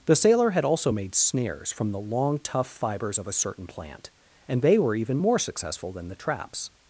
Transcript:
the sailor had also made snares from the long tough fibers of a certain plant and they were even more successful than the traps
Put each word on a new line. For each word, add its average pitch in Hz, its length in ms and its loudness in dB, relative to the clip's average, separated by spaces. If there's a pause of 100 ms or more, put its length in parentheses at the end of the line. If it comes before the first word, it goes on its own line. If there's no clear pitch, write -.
the 160 100 8
sailor 233 360 6
had 170 140 2
also 147 280 2
made 98 240 -4
snares 98 580 -2
from 107 180 -2
the 98 80 -6
long 127 400 -2
tough - 300 -2
fibers 104 500 -4
of 95 80 -4
a 101 60 -6
certain 95 340 -4
plant - 440 -14 (360)
and 127 160 0
they 185 160 6
were 120 160 2
even 113 240 -2
more 214 220 2
successful - 540 -6
than 87 180 -10
the 92 60 -10
traps - 540 -8 (200)